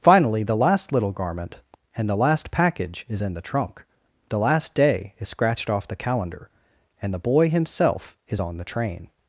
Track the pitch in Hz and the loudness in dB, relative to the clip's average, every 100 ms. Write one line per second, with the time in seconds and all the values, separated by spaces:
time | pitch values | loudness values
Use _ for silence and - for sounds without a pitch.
0 | 170 190 127 110 104 110 139 196 - 131 | 8 6 6 0 0 2 4 2 0 0
1 | 101 95 90 85 87 - _ _ _ - | 0 -4 -6 -6 -10 -14 _ _ _ -4
2 | 104 101 131 156 - - 175 - 85 85 | -2 2 2 2 -2 0 0 0 -8 -8
3 | - 104 101 85 - 143 120 - - _ | -8 -4 -4 -6 -4 -4 -4 -10 -20 _
4 | _ _ _ 107 110 156 - - 143 95 | _ _ _ 0 2 0 0 2 2 2
5 | 98 _ - - 113 117 - 104 - - | -6 _ -8 -2 0 0 -2 -2 -4 -8
6 | 123 123 90 - - _ _ _ _ _ | -4 -2 -4 -10 -18 _ _ _ _ _
7 | 101 90 120 139 165 170 160 - 110 85 | -6 -4 2 4 4 2 0 2 2 0
8 | - _ _ 104 87 85 87 117 113 85 | -8 _ _ -4 -4 -6 -6 -4 -4 -6
9 | 82 _ | -14 _